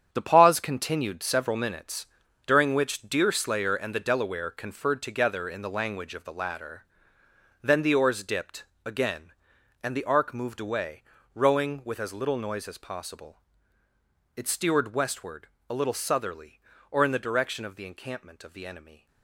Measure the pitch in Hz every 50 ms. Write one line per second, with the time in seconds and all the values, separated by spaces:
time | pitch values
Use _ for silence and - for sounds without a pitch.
0 | _ _ _ 120 - - 156 165 170 170 170 - - - 139 123 - - 160 156
1 | 131 104 92 85 - - - 127 127 120 113 113 120 113 92 - - - - -
2 | - _ _ _ _ _ _ _ _ - 135 143 147 139 135 139 143 135 - -
3 | - 104 131 147 175 208 - - - - 110 107 98 98 98 - 101 107 104 107
4 | 98 120 123 131 113 95 92 85 85 85 - - - 104 92 - - 143 143 135
5 | - 127 110 123 120 120 98 107 90 87 82 98 101 95 95 107 110 110 107 95
6 | 90 82 - 82 _ - 80 90 92 90 85 82 82 76 80 - _ _ _ _
7 | _ _ _ _ _ _ _ _ _ _ _ _ - 131 147 151 151 151 147 139
8 | 135 131 120 104 98 - 107 90 - - - - - _ _ _ _ 113 107 -
9 | 127 113 87 78 80 87 _ _ _ _ _ _ _ _ _ _ - 123 127 139
10 | - - 135 147 143 - - 120 123 123 113 - 107 104 117 113 90 78 76 -
11 | _ _ _ _ _ _ _ 113 131 139 139 143 143 143 143 139 127 117 113 110
12 | 110 95 95 101 127 139 139 123 110 104 104 104 - 98 85 - - - 98 90
13 | 85 - - - 78 78 - _ _ _ _ _ _ _ _ _ _ _ _ _
14 | _ _ _ _ _ _ _ - 123 - - - 185 170 160 147 131 107 107 135
15 | 139 123 - - - 87 80 76 - _ _ _ _ _ 120 127 143 131 117 -
16 | - - 151 131 113 95 82 80 78 76 _ _ _ - - - _ _ - 143
17 | 143 139 131 123 113 117 113 123 131 - - - 113 104 98 101 98 92 90 -
18 | - 131 127 123 - 82 85 _ - 82 85 95 92 90 90 82 78 78 78 78
19 | _ _ _ _